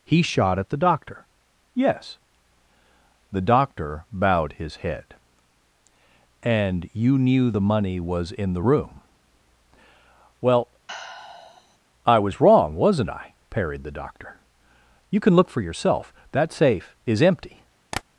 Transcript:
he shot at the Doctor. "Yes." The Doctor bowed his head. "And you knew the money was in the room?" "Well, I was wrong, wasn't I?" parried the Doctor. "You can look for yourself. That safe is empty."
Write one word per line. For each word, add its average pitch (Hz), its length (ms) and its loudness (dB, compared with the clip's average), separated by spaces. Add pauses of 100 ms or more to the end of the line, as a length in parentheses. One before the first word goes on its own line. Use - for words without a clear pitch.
he 165 180 2
shot 95 360 0
at 95 120 -4
the 147 80 -6
Doctor. - 500 -2 (480)
"Yes." - 420 -4 (1120)
The 95 100 -4
Doctor 92 720 -2
bowed 90 420 0
his 78 240 -12
head. - 380 -10 (1300)
"And 98 500 -2
you 127 280 2
knew 127 320 2
the 104 100 -2
money 98 380 0
was 87 320 -4
in 98 220 -4
the 87 100 -4
room?" 123 400 0 (1400)
"Well, 123 280 2 (1400)
I 117 120 6
was 101 220 -2
wrong, 147 340 4
wasn't 131 360 0
I?" - 280 -14 (140)
parried 73 340 -6
the 73 80 -12
Doctor. - 480 -16 (680)
"You 208 100 0
can 185 160 4
look 269 140 4
for 127 120 -4
yourself. 85 500 -2 (200)
That 156 200 -2
safe 117 440 0 (100)
is 110 160 0
empty." - 440 0 (540)